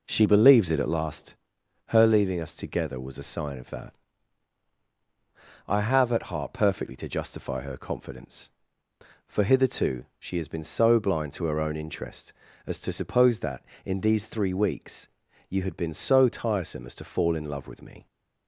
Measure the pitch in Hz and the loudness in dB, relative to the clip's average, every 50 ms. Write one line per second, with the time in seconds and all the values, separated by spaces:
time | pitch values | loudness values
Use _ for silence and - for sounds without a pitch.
0 | _ - - - 110 92 104 101 - 131 139 117 95 82 80 71 64 62 82 80 | _ -4 2 2 6 6 6 8 8 8 8 8 4 2 0 0 0 0 0 -2
1 | 80 78 - - - - - _ _ _ _ _ _ _ _ _ _ - - 113 | -2 -2 -4 -6 -8 -10 -20 _ _ _ _ _ _ _ _ _ _ 2 4 4
2 | 113 113 110 107 101 92 92 87 82 - - - - 80 - 90 82 71 67 64 | 6 6 6 4 2 2 -2 -4 -4 -4 -6 -6 -8 -4 -2 -4 -2 -2 -6 -8
3 | 65 67 67 69 69 - - - 78 71 69 64 62 - 60 60 55 - _ _ | -8 -8 -8 -6 -4 -4 -2 -2 -4 -4 -6 -8 -8 -10 -10 -10 -10 -12 _ _
4 | _ _ _ _ _ _ _ _ _ _ _ _ _ _ _ _ _ _ _ _ | _ _ _ _ _ _ _ _ _ _ _ _ _ _ _ _ _ _ _ _
5 | _ _ _ _ _ _ _ _ - - - - _ - 98 104 104 110 131 135 | _ _ _ _ _ _ _ _ -20 -20 -20 -20 _ -2 0 0 0 2 2 2
6 | 127 117 120 - - - 92 76 71 64 - - 107 101 90 - - - 64 - | 4 4 0 -2 -2 -4 -4 -4 -4 -6 -2 2 2 2 2 0 -6 -8 -6 -10
7 | 80 71 - 82 76 - - 76 - - 69 65 65 69 65 - - - - 64 | -8 -4 -4 -4 -4 -4 -6 -6 -6 -6 -6 -4 -4 -6 -8 -10 -6 -8 -8 -6
8 | - - 65 62 - _ - - - - _ _ _ _ _ _ _ _ _ _ | -6 -10 -10 -10 -12 _ -12 -12 -12 -14 _ _ _ _ _ _ _ _ _ _
9 | - - - _ _ _ - - 101 101 131 127 131 123 - - 92 76 65 62 | -20 -20 -20 _ _ _ 0 0 4 4 4 4 4 2 2 0 0 0 0 -4
10 | 67 _ _ _ - - - 87 80 78 - 80 78 - - - 117 113 117 113 | -8 _ _ _ -10 -6 -4 -4 -4 -4 -6 -6 -4 -2 2 4 4 4 4 4
11 | 101 101 87 80 76 73 - - 82 80 76 78 78 78 78 78 78 78 - - | 4 2 0 0 -2 -4 -4 -4 -2 -2 0 0 -2 -2 -2 -4 -6 -6 -8 -8
12 | - - - - - - _ _ _ - - _ _ - 87 - - 95 87 - | -8 -8 -8 -8 -10 -10 _ _ _ -20 -20 _ _ -6 -6 -4 -4 -4 -4 -4
13 | 90 - - 120 127 127 117 95 - 73 65 - _ _ - - _ - 95 98 | -6 0 4 4 6 6 4 2 -4 -6 -6 -8 _ _ -20 -12 _ -4 -2 0
14 | 90 107 110 107 - - - 113 101 95 92 92 104 92 69 - _ - - - | 2 2 2 2 -2 -4 -2 -2 -2 0 2 0 0 0 0 -4 _ -6 -6 -6
15 | - _ _ _ _ _ _ _ _ _ 92 95 90 95 85 - 87 82 82 - | -8 _ _ _ _ _ _ _ _ _ -2 -2 -2 -2 -2 -2 -4 -2 0 -2
16 | - - 135 131 131 120 - - - 113 107 98 82 - - 65 62 - - - | 2 4 6 6 6 4 2 -2 -2 -2 -2 0 -2 -4 -6 -6 -8 -8 -10 -10
17 | 92 - - - 85 85 82 80 76 73 71 69 65 64 58 - - 55 - - | -10 -6 -2 0 2 2 0 0 -2 -4 -6 -6 -8 -10 -14 -14 -16 -18 -18 -20
18 | _ _ _ _ _ _ _ _ _ | _ _ _ _ _ _ _ _ _